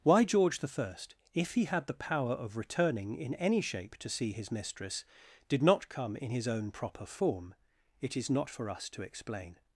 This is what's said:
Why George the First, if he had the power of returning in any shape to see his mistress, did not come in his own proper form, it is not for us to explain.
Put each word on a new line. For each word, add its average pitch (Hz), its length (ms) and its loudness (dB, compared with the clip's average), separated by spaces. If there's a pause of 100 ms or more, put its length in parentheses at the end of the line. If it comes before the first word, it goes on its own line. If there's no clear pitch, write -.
Why 190 200 8
George 190 360 4
the - 80 -4
First, - 480 -6 (180)
if 170 200 0
he 233 120 4
had 165 200 -2
the - 80 -6
power 131 400 0
of 113 240 -4
returning 113 600 0
in - 180 -4
any 202 260 2
shape 98 360 -6
to - 120 -10
see 110 220 -2
his 101 200 -8
mistress, 98 540 -6 (420)
did 135 140 2
not 180 280 6
come 113 260 -4
in 120 160 -8
his 120 160 -2
own 110 240 -2
proper - 340 -8
form, 95 480 -2 (480)
it 135 160 -4
is 123 120 -4
not 139 200 2
for 117 180 -6
us - 220 -8
to - 140 -10
explain. 92 540 -10 (180)